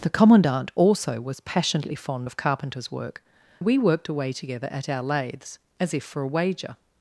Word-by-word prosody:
The 170 - -1
Commandant 190 - +7
also 175 - +3
was 135 +2 -9
passionately 165 -4 -1
fond 130 -4 -7
of 125 - -11
carpenter's 135 -4 -3
work, - - -9 0.4
we 230 +9 +2
worked 170 -9 +2
away 140 -4 -3
together 130 +1 -8
at 140 +1 -7
our 130 -3 -3
lathes 140 0 -5 0.2
as 180 -3 -1
if 145 - -3
for 145 - -8
a 135 - -3
wager. 170 +5 -3
145 Hz, 180 wpm, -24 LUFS, 135-175 Hz, 0.4 s, Commandant